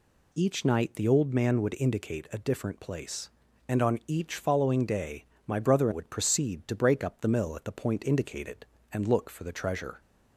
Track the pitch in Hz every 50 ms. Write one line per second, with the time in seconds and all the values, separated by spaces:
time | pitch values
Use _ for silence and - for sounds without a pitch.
0 | _ _ _ _ _ _ _ 160 180 196 - - - 139 120 117 117 - _ -
1 | 107 113 131 143 151 139 123 123 120 123 123 120 104 104 - - 135 131 110 101
2 | - - 82 78 - - - 107 - - 127 - - 98 92 _ - - 92 80
3 | - - - - - - _ _ _ _ _ _ _ - 127 123 120 117 117 113
4 | _ - 156 165 165 - - - - 151 143 143 139 131 127 127 123 107 107 98
5 | 85 73 73 71 - _ _ _ _ - 107 107 110 135 135 139 135 117 98 82
6 | - _ - - - - - - 147 113 90 78 - - 113 98 123 123 139 135
7 | - 87 _ _ - 110 113 120 98 80 78 - _ 110 - - - 120 113 101
8 | - 131 143 135 117 - - 71 71 - - - - _ _ _ _ _ - 107
9 | 101 107 120 - - - - - - 87 85 - - 92 92 - 78 65 - -
10 | _ _ _ _ _ _ _